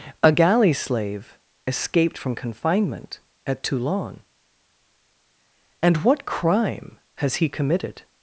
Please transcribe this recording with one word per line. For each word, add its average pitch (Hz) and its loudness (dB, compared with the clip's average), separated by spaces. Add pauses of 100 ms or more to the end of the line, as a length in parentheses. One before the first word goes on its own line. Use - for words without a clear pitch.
(240)
"A 160 8
galley 175 4
slave, 104 -4 (300)
escaped 165 -2
from 127 -4
confinement 151 -4 (280)
at 135 -4
Toulon." 135 -4 (1600)
"And 165 4
what 277 2
crime 175 -2 (160)
has - -2
he 156 2
committed?" 143 -2 (180)